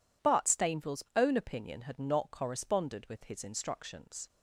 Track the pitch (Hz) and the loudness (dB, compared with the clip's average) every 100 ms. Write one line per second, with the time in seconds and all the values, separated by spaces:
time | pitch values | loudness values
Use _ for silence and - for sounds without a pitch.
0 | _ _ 294 247 - - 170 160 147 143 | _ _ 4 4 4 2 2 0 -4 -6
1 | - - 269 254 - 123 104 78 123 135 | 0 4 4 4 0 -8 -8 -10 -10 -6
2 | 139 147 - - 127 127 - 202 156 110 | 0 0 0 -6 -4 -4 0 0 0 -8
3 | - 110 - 107 101 107 - - - 85 | -10 -14 -10 -10 -8 -6 -6 -8 -10 -14
4 | - - - _ | -14 -14 -14 _